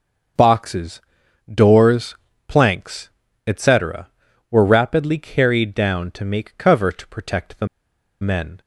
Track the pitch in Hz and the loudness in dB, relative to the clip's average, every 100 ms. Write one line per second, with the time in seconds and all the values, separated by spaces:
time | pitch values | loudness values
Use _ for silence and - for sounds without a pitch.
0 | _ _ _ - 117 113 - 95 85 - | _ _ _ 2 2 2 -4 -12 -12 -18
1 | _ _ _ _ - 107 104 110 113 120 | _ _ _ _ -10 2 6 6 4 0
2 | - - _ _ - 147 123 90 - - | -6 -18 _ _ -4 0 0 -2 -12 -20
3 | - _ _ _ - 101 - 123 85 82 | -20 _ _ _ -8 -2 0 0 -2 -12
4 | 92 _ _ _ _ 117 98 110 123 160 | -18 _ _ _ _ 2 4 2 2 -4
5 | 151 160 - - 127 120 110 101 101 90 | -4 -8 -6 -2 0 0 -4 -4 -4 -4
6 | 87 - 98 101 - - 185 147 92 - | -8 -10 -8 -6 -8 -4 0 2 0 -6
7 | - - - 95 - - 104 _ _ _ | -18 -18 -10 -10 -10 -10 -10 _ _ _
8 | _ _ 101 92 78 87 | _ _ -6 -6 -8 -16